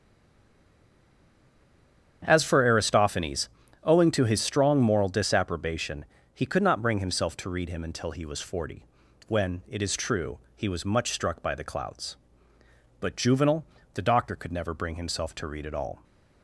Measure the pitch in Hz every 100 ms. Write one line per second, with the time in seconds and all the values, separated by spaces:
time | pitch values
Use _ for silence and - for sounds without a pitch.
0 | _ _ _ _ _ _ _ _ _ _
1 | _ _ _ _ _ _ _ _ _ _
2 | _ _ - 156 - 151 123 113 - 113
3 | 104 95 80 69 - _ _ _ - 170
4 | 170 - 117 104 - 147 139 147 117 107
5 | 98 104 98 101 92 85 80 82 - 73
6 | - _ _ - 127 185 196 113 117 104
7 | 92 - 87 - 95 90 87 85 82 -
8 | 85 78 78 71 - 90 73 - - _
9 | _ _ _ 110 92 90 - 110 101 -
10 | - 107 69 - _ _ 104 87 95 113
11 | - - 95 80 80 69 - - 53 -
12 | - - _ _ _ _ _ _ _ _
13 | 92 - 123 131 147 107 - _ _ -
14 | 95 120 - 90 - 87 82 80 85 80
15 | 85 - 80 - 80 76 73 73 62 50
16 | _ _ _ _